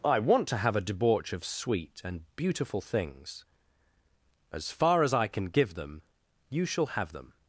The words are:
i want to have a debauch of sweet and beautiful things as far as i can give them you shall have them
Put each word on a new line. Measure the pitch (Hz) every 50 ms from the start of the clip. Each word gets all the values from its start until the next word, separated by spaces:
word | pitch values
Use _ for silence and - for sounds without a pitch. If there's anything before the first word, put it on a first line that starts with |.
| -
i | 147 131 110
want | 107 147 226 262 - -
to | 131
have | 107 98 117 104
a | 107
debauch | 87 104 104 90 117 117 113 95 - - 107
of | 90 -
sweet | - - - - 127 113 90 82 - _ - -
and | 92 90 85 80 _ _
beautiful | - 160 185 87 - 147 - - 101
things | - - - 110 87 73 67 67 71 - - - - _ _ _ _ _ _ _ _ _ _ _ _ _ _ _ _ _ _ _ _ _
as | - 80 - -
far | - - 156 165 175 170 151
as | 131 131
i | 123 110
can | 101 - 104 98
give | 90 - 139 135 95 82
them | 85 76 73 78 78 _ _ _ _ _ _ _ _ _ _
you | 131 156 180
shall | 175 - - 156
have | - - - 95 80
them | 85 71 64 64 _ _ _